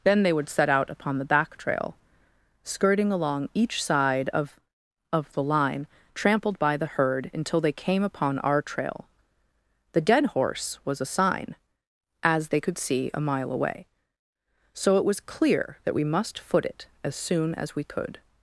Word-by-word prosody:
Then 200 +1 +6
they 180 -3 +4
would 150 -2 -1
set 150 -1 +3
out 135 -1 +4
upon 140 -2 -5
the 135 - -3
back 145 +3 +3
trail, - - -4 0.7
skirting 200 0 +2
along 145 -6 -1
each 225 +2 +1
side 135 -1 +2
of 150 -2 -3 0.5
of 160 -4 -1
the 140 - -1
line 145 -1 +1 0.3
trampled 210 -1 +2
by 150 0 +3
the 160 0 -5
herd 130 -1 +1
until 160 +1 -1
they 155 -2 +2
came 190 +6 0
upon 145 -9 -1
our 145 +2 +2
trail; - - -6 0.8
the 165 - +3
dead 235 - +5
horse 130 - -2
was 140 -1 -3
a 130 - -2
sign 190 +4 0 0.7
as 160 -1 +3
they 150 +1 +2
could 180 +3 -4
see 130 -1 -1
a - - -4
mile 135 -3 -1
away, - - -3 0.9
so 195 0 +3
it - - +3
was 200 -1 +2
clear 320 - 0
that - - -2
we - - +1
must 170 +9 -1
foot - - +1
it - - -8 0.2
as - - -5
soon 165 -3 0
as - - -6
we 145 - -3
could. - - -8
155 Hz, 175 wpm, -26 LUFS, 140-190 Hz, 0.9 s, Then